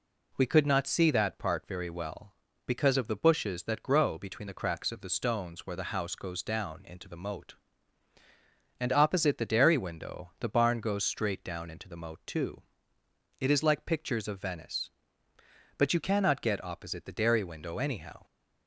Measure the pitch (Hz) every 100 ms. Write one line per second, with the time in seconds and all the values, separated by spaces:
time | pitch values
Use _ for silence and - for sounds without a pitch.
0 | _ _ _ - 131 156 147 139 - -
1 | 165 120 101 - 101 82 - 92 87 85
2 | 80 - - _ _ _ - 127 139 131
3 | 113 104 160 156 107 90 - 110 - 143
4 | 120 80 98 - 101 - 98 87 - 113
5 | 92 - 123 113 87 85 - 87 87 98
6 | 87 - 92 90 - 110 92 80 - 87
7 | 87 85 98 92 - - _ _ _ _
8 | _ _ - _ _ _ _ _ 123 127
9 | 151 170 147 - 107 110 147 156 92 82
10 | 90 82 90 _ 117 120 117 120 110 101
11 | - - 107 98 - 85 82 82 92 87
12 | 82 80 - 165 117 - _ _ _ _
13 | _ _ _ _ 131 143 151 151 - 156
14 | - 117 107 98 95 87 - - - _
15 | _ _ _ _ _ - _ - 143 170
16 | - 202 190 139 117 101 92 85 87 87
17 | - 92 113 117 90 80 82 87 143 104
18 | 78 - - _ _ _